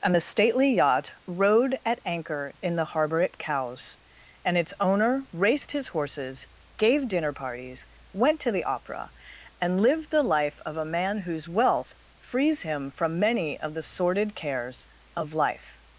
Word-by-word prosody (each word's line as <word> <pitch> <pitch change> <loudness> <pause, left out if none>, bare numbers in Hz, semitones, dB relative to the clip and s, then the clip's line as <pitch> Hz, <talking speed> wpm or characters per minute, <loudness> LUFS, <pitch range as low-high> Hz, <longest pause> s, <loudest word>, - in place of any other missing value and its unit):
And 180 - +4
the 170 - +5
stately 245 +8 +5
yacht - - +3
rode 210 +8 +3
at 235 +1 0
anchor 155 -5 -4
in 170 -2 -2
the 160 - +1
harbour 155 +1 0
at 180 - 0
Cowes, 130 -4 -2 0.5
and 180 -1 +2
its 175 +2 +1
owner 220 +8 +2
raced 225 - +3
his 285 -3 -2
horses, 140 -4 -2 0.3
gave 250 +4 +3
dinner 160 -6 0
parties, 125 -1 -6 0.3
went 295 +10 +3
to 240 - 0
the 185 -5 -1
opera, - - -6 0.5
and 180 +2 +1
lived 300 +6 +3
the 305 -2 +3
life 150 - 0
of 155 +1 -6
a 155 - -2
man 180 +6 -1
whose 170 -4 -5
wealth 230 +8 +2 0.2
frees 290 +5 +1
him 145 -5 -4
from 165 +4 -2
many 210 -8 +1
of 155 0 -6
the 160 -1 -6
sordid 200 +4 0
cares 130 -5 -2 0.3
of 155 -2 -5
life. 155 - -2
175 Hz, 165 wpm, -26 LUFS, 155-225 Hz, 0.5 s, the